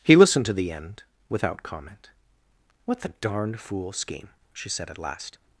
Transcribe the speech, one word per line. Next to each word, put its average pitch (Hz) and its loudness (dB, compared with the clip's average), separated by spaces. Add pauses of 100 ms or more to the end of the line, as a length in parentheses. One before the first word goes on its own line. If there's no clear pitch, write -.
He 160 10
listened 170 6
to 107 0
the 92 0
end 80 -12 (260)
without 98 -2
comment. 80 -14 (760)
"What 240 -2
the - -6
darned 107 -2
fool 95 -6
scheme," - -8 (220)
she - -12
said 82 -4
at 80 -12
last. - -10 (220)